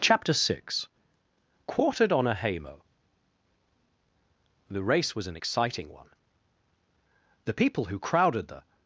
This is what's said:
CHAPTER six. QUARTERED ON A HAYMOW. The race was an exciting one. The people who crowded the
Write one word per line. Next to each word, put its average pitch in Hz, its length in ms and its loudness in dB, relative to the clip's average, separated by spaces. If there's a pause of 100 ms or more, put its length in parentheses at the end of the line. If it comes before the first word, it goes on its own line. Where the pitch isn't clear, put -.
CHAPTER - 320 4
six. - 540 -2 (800)
QUARTERED 233 440 2
ON 135 140 4
A 120 80 2
HAYMOW. 80 480 -4 (1900)
The 98 140 -4
race 120 340 0
was 98 120 -6
an 85 100 -10
exciting 85 580 -2
one. 67 180 -20 (1400)
The 110 80 -2
people 220 320 0
who 95 120 -6
crowded 165 500 2
the - 180 -16 (180)